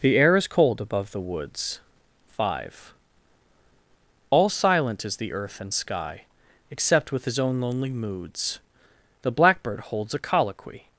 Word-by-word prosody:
The 135 -2 +5
air 155 +6 +8
is 195 -1 +3
cold 120 - +3
above 100 -1 -4
the 100 - -7
woods; 90 -1 -6 0.6
five - - -3 1.6
All 190 +4 +6
silent 165 - +2
is 105 - -4
the 110 - -6
earth 100 0 -8
and 100 0 -11
sky, - - -4 0.5
Except - - +2
with 130 -2 -4
his 125 0 -2
own 130 -1 0
lonely 125 +2 -3
moods 100 -9 -5 0.6
The 125 - 0
blackbird 180 +8 +4
holds 105 -1 -6
a - - -1
colloquy. - - -2
125 Hz, 140 wpm, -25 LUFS, 100-140 Hz, 1.6 s, air